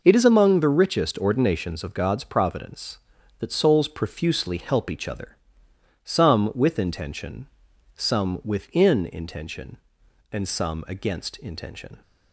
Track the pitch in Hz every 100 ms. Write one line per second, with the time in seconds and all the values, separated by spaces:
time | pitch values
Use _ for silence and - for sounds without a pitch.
0 | 175 220 240 220 202 185 151 147 190 -
1 | 78 - 98 120 120 85 87 80 92 95
2 | 92 104 - 117 95 - - - - -
3 | _ _ _ _ 110 - 160 151 143 -
4 | 107 - 170 151 - 87 - 127 - 82
5 | - - - _ _ _ _ _ _ _
6 | - - 165 113 104 123 131 - 90 85
7 | 73 - 80 - 131 _ _ _ _ -
8 | - 117 95 90 104 101 - 165 196 120
9 | 87 82 82 - 78 - 65 62 _ _
10 | _ _ _ 104 98 - 85 80 - 95
11 | 107 85 - - 98 82 - - - -
12 | _ _ _